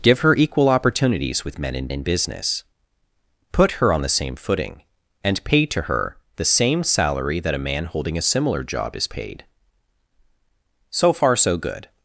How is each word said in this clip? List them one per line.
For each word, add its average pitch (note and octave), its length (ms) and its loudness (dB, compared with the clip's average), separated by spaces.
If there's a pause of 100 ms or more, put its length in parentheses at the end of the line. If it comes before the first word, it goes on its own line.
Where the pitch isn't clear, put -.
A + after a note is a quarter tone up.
Give A#2+ 200 4
her D#3 140 4
equal C#3+ 340 4
opportunities A#2+ 760 0
with D#2 140 -8
men C2+ 160 -4
in C2 160 -6
in C#2 120 -6
business - 600 -4 (880)
put F#3 220 4
her G#2 200 2
on D2+ 80 2
the C#2 80 -2
same C2 260 -4
footing - 480 -4 (400)
and G2 220 0
pay D3+ 200 4
to G2 180 -4
her G#1+ 340 -4 (180)
the - 80 -4
same C#3+ 400 2
salary D2 560 0
that D#2+ 140 -2
a C#2 120 -4
man C#2+ 200 -4
holding D#2 320 -4
a E2 40 -2
similar B2+ 420 -2
job A1+ 340 -6
is - 100 -4
paid. - 380 -12 (1400)
So F3 240 2
far B2+ 240 2
so F2 180 2
good. - 320 -6 (160)